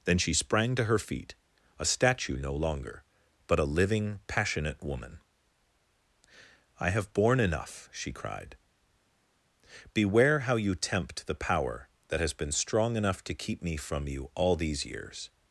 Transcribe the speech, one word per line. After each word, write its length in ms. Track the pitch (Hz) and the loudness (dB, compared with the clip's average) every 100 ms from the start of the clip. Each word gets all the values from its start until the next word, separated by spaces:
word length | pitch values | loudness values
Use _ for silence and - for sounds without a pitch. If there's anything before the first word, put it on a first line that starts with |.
Then 120 | - 90 | 2 2
she 160 | - | 2
sprang 420 | - - 107 117 | 0 2 0 2
to 100 | 127 | 0
her 140 | 110 110 | 2 0
feet, 360 | - 67 - - _ _ _ - | 0 -10 -10 -20 _ _ _ -4
a 80 | |
statue 520 | 76 - 127 127 - 65 | -2 4 2 2 -4 -4
no 160 | 67 | -4
longer, 500 | 71 80 73 62 - _ _ _ _ - | -2 -2 -2 -8 -14 _ _ _ _ 0
but 120 | 82 | 2
a 60 | |
living, 540 | 73 76 98 107 104 101 | 4 4 2 2 -2 -6
passionate 560 | - - 104 - 76 71 | -4 -2 -2 -2 -4 -4
woman. 360 | 71 65 60 78 _ _ _ _ _ _ _ _ _ _ _ - - _ _ _ | -8 -8 -10 -18 _ _ _ _ _ _ _ _ _ _ _ -20 -20 _ _ _
"I 100 | 87 | 0
have 240 | 104 95 | 0 -2
borne 260 | - 110 127 | 2 4 4
enough," 480 | 101 71 - - - | 2 0 -6 -14 -16
she 200 | - - | -10 -10
cried. 460 | 62 52 50 - - _ _ _ _ _ _ _ _ _ _ _ - - | -8 -10 -10 -14 -20 _ _ _ _ _ _ _ _ _ _ _ -20 -2
"Beware 460 | - 101 110 139 151 | 2 4 6 6 4
how 160 | 120 117 | 2 0
you 180 | 104 | 2
tempt 520 | 90 - 98 76 - - | -2 -2 -2 -4 -10 -8
the 100 | - | -6
power 520 | - 87 65 55 - _ _ | 0 0 0 -6 -14 _ _
that 120 | 78 | -2
has 140 | 80 | -2
been 200 | - 76 | -2 -4
strong 440 | - - 113 117 113 | -4 0 2 2 2
enough 260 | 104 92 | 0 0
to 100 | - | -6
keep 260 | - - 110 | -8 -6 -4
me 160 | 87 78 | -4 -4
from 300 | - 76 71 | -4 -4 -4
you 240 | 69 67 | -6 -8
all 220 | - 90 | 0 2
these 300 | 82 78 71 | 4 0 -2
years. 440 | - - - - - _ _ | -6 -10 -12 -14 -16 _ _